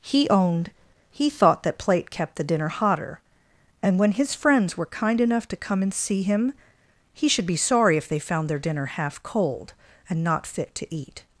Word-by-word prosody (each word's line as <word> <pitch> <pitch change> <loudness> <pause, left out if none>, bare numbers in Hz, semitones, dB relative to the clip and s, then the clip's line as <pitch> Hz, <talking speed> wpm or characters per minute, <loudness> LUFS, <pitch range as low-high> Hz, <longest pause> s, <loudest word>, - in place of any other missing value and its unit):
He 280 +1 +2
owned 180 -2 +3 0.4
he 290 +1 0
thought 295 0 +4
that - - -2
plate 185 -5 0
kept 165 -3 -6
the - - -3
dinner 155 0 -1
hotter, 200 +3 -1 0.6
and 195 -2 +3
when 210 0 +4
his 275 +5 0
friends 265 - +3
were 170 - -4
kind 220 +7 -1
enough 235 -1 +1
to - - -5
come 195 +1 -2
and 195 0 -1
see 195 0 -1
him 210 +7 +1 0.6
he 305 - 0
should 285 - +3
be 180 -1 -1
sorry 215 - +4
if 155 - -4
they 155 - -2
found 160 0 -3
their 150 -2 -2
dinner 145 -2 -3
half 145 +1 -6
cold - - -3 0.4
and 165 -3 -2
not 160 -2 -1
fit - - -7
to 165 - -8
eat. 145 -4 -11
190 Hz, 200 wpm, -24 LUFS, 165-225 Hz, 0.6 s, thought